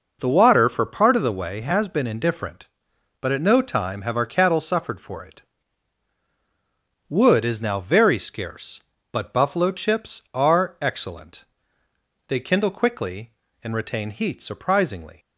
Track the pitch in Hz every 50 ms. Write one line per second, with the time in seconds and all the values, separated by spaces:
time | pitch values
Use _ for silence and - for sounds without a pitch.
0 | _ _ _ _ - 127 131 175 214 254 214 127 113 123 - - 113 - - -
1 | 202 233 240 185 151 120 101 92 90 85 95 107 110 135 175 202 220 180 - 156
2 | 131 117 107 110 127 170 160 - - 82 80 _ - _ _ _ _ _ _ _
3 | _ _ _ _ - 131 135 139 156 190 233 262 254 - - 113 92 92 98 101
4 | 92 117 110 117 117 - - - 185 185 165 160 - - 180 170 - - 107 90
5 | - - 98 82 80 78 _ - _ _ _ _ _ _ _ _ _ _ _ _
6 | _ _ _ _ _ _ _ _ _ _ _ _ _ _ _ _ _ _ _ _
7 | _ _ 143 180 247 254 160 113 107 120 117 104 113 107 101 98 90 95 147 208
8 | 233 202 131 98 - - - - 95 82 - - - - - - _ _ _ _
9 | _ _ - 107 104 - - 123 139 147 - 170 175 185 190 - - 214 214 220
10 | 220 - - - _ _ - 127 139 151 165 175 185 180 - _ 147 135 - -
11 | - 98 85 80 78 82 - - _ _ _ _ _ _ _ _ _ _ _ _
12 | _ _ _ _ _ _ 135 127 - - 185 196 214 196 - - - 240 240 -
13 | 107 92 90 98 113 _ _ _ _ _ _ _ - 117 113 113 107 - - 110
14 | 104 107 101 - 226 190 120 - - - - _ - - 190 202 190 135 104 85
15 | 80 - - _ _ _ _